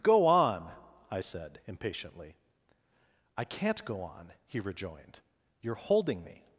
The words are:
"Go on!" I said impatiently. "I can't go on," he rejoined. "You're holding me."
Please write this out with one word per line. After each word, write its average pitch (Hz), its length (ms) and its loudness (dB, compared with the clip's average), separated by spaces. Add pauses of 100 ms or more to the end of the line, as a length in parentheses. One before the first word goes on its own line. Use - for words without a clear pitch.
"Go 214 220 8
on!" 127 460 4 (380)
I 95 120 -2
said 80 460 -10
impatiently. 85 720 -10 (1000)
"I 117 60 -4
can't - 420 -4
go 101 160 -6
on," 87 320 -14 (140)
he 123 120 -4
rejoined. 92 640 -8 (400)
"You're 117 140 -4
holding 156 500 0
me." - 220 -20 (140)